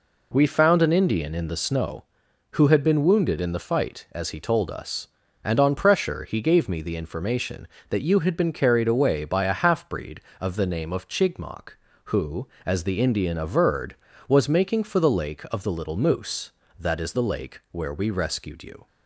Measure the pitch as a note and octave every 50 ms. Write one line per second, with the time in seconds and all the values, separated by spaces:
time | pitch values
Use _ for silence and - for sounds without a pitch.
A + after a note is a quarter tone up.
0 | _ _ _ _ _ _ - C3 D3 D3 - - D#3 D#3+ E3+ E3+ E3 D3+ D#3+ F#3
1 | G3 E3 A2+ E2 D2+ D2 D#2+ E2+ E2+ D#2+ E2+ - - - C3+ C3+ F#2+ C#2 C2 -
2 | _ _ _ _ _ _ _ _ _ _ - - D3 C#3 D#3 D3 C3+ D#3 D#3 D3
3 | C#3+ E3+ G3+ A3 F3 A2+ D#2+ D#2 F2 F2 E2+ E2+ - - E3+ D3+ F2 - - -
4 | - _ - E2+ E2 - - D#2+ - - A#2 A2+ F#2 E2+ - - - - - -
5 | - _ _ _ _ _ _ _ - F#2+ A#2 C3 C#3 C#3+ C#3+ - - G3 G3+ -
6 | - - D2 C2 C2 - - A2 A2+ D#3 E3+ F3 B2+ G2 F2+ D#2+ D#2 E2+ E2 E2
7 | E2 - - E2 E2+ G#2+ B2 A#2+ - - - - - - _ - _ _ - G2+
8 | - D#3+ G3 G3 D3+ F3+ E3+ E3+ E3+ E3+ D#3 - C#3+ B2 A#2+ A#2 A2+ A2+ A2+ B2+
9 | C#3+ B2 E2 D2 D2+ D#2 F2+ F#2+ G2 F#2+ F#2+ - - F3 E3+ - - _ - -
10 | - - - - _ - - - F#2 F#2+ F2 G#2 G2 F2+ F2 E2 D#2+ D#2+ F2 F#2
11 | - _ - - F#3+ F#3 F#3 - - - - - _ - - _ _ _ _ _
12 | _ - - G#2 D#2+ D2 D2+ F#2 C3+ _ _ - - F2 F#2+ F2+ E2 G2 F#2+ F#2
13 | B2 C3 A2+ G#2 F#2 E2+ E2+ D#2+ D#2+ E2 G2+ D#3+ F3+ B2 D2 C2+ B1+ - - _
14 | _ _ - - - - C3+ C#3 C3 C#3+ D3 F3 F#3+ - A3+ A3 G#3 - - F#3+
15 | E3 D3+ A2+ F2 D2+ D2 D#2 - - - - G2+ - G#2+ F2 D#2+ D#2+ D#2 D#2+ F#2
16 | C3+ E3+ C3+ - - - - - - - _ _ _ _ _ - E2 F2 E2 D#2+
17 | E2 - - B2+ B2 G#2+ E2 B1+ C2 C2+ - - _ _ - E2+ D#2+ C#2+ D2 E2
18 | G2 A2 G2+ F2+ E2+ D2+ - - - - - - - - - - - _ _ _
19 | _